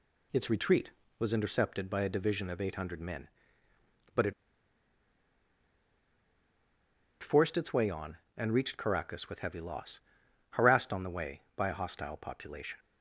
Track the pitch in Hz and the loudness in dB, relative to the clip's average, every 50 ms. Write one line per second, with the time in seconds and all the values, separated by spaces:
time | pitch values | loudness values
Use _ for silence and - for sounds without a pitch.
0 | _ _ _ _ _ _ - 131 - - 113 101 - - 190 139 - - _ _ | _ _ _ _ _ _ -2 0 2 2 2 0 4 4 4 4 4 -4 _ _
1 | _ _ _ _ 117 107 117 110 104 101 - - 110 - - - 95 92 101 98 | _ _ _ _ 0 0 2 0 0 2 2 2 2 2 0 -6 -4 -2 0 0
2 | 101 98 95 101 95 107 101 95 98 90 90 87 101 95 - - 95 87 87 80 | 0 0 0 0 0 0 0 0 -2 -4 -4 -2 -4 -4 -2 -4 -6 -6 -6 -8
3 | 85 90 85 71 - - _ _ _ _ _ _ _ _ _ _ _ _ _ _ | -6 -8 -8 -8 -10 -16 _ _ _ _ _ _ _ _ _ _ _ _ _ _
4 | _ _ _ - 196 202 196 _ _ _ _ _ _ _ _ _ _ _ _ _ | _ _ _ 2 2 2 0 _ _ _ _ _ _ _ _ _ _ _ _ _
5 | _ _ _ _ _ _ _ _ _ _ _ _ _ _ _ _ _ _ _ _ | _ _ _ _ _ _ _ _ _ _ _ _ _ _ _ _ _ _ _ _
6 | _ _ _ _ _ _ _ _ _ _ _ _ _ _ _ _ _ _ _ _ | _ _ _ _ _ _ _ _ _ _ _ _ _ _ _ _ _ _ _ _
7 | _ _ _ _ - - - 147 160 - - 175 156 - - 127 113 104 85 78 | _ _ _ _ -4 4 6 6 6 6 2 -2 -4 0 2 2 2 2 0 -4
8 | 76 76 80 - _ _ _ - 113 110 110 127 135 - - - - 110 95 87 | -8 -10 -12 -16 _ _ _ -4 -2 2 2 2 2 0 -6 -2 -2 0 0 0
9 | - - 87 85 - - - - - 90 - 87 82 87 76 - - - - - | -2 -4 -8 -8 -8 -10 -8 -6 -6 -6 -6 -6 -8 -6 -6 -8 -8 -10 -14 -14
10 | _ _ _ _ _ _ _ _ _ _ - - 113 123 131 127 - - 107 92 | _ _ _ _ _ _ _ _ _ _ 0 6 6 8 8 6 4 0 -2 -4
11 | 92 92 87 87 80 69 69 - _ _ _ - 101 95 80 85 92 87 - - | -4 -4 -4 -4 -6 -6 -8 -12 _ _ _ -2 -2 -2 0 -4 -4 -6 -4 -6
12 | 80 73 76 - - - 64 - - 76 73 71 65 - - - _ _ _ _ | -6 -8 -8 -8 -10 -10 -10 -10 -12 -12 -10 -10 -10 -10 -12 -14 _ _ _ _